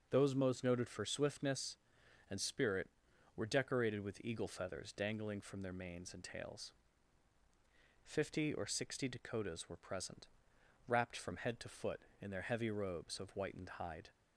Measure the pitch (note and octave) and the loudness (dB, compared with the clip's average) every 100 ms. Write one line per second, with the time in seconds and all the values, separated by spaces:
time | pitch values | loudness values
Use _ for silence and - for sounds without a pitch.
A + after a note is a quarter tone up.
0 | _ B2+ C#3+ C3 C3 B2 B2+ B2 A#2 - | _ 6 6 6 4 4 4 4 2 0
1 | G#2 - C#3+ - C#3 C3 - - _ - | -2 4 2 4 0 0 -2 -8 _ -20
2 | - - - G2+ - - B2 F#2+ - _ | -20 -20 -6 -2 -2 4 4 4 -2 _
3 | _ - - - A2 C#3+ B2+ C3 A2+ G#2 | _ -20 -14 -4 2 2 4 4 4 2
4 | G2+ - - G#2+ F#2+ - F2+ D2 G#2 - | -2 -4 -4 0 -2 -2 -4 -4 -8 -2
5 | G2+ A2 G#2+ G2+ - G2 F#2+ F#2 F#2 F2 | 0 0 -2 -2 -4 -6 -4 -4 -6 -6
6 | F2+ F#2+ - F2+ - - - - _ _ | -8 -10 -8 -6 -6 -8 -12 -14 _ _
7 | _ _ _ _ _ _ _ - - - | _ _ _ _ _ _ _ -20 -20 -20
8 | - - D3+ - D3+ - G2+ - - - | -2 0 0 0 0 0 -2 -2 -4 -2
9 | C3+ B2 - A#2 G2 E2 - E2+ - F#2+ | -2 -4 -4 -2 -2 -6 -8 -10 -6 -6
10 | - - - - - - - - - A#2+ | -4 -10 -16 -20 -20 -20 -20 -18 2 2
11 | A#2 - - F2+ B2 A#2+ - - G#2+ - | 2 -2 -4 -2 -2 -2 -8 -4 -2 -2
12 | - - G#2 F#2+ - A#2 A2+ G#2 G2 E2+ | -8 -10 -4 -4 0 0 2 2 0 -2
13 | - - F#2+ - F#2+ - F2+ - F2 D#2+ | -4 -8 -4 -2 -2 -4 -10 -6 -6 -6
14 | - _ _ | -12 _ _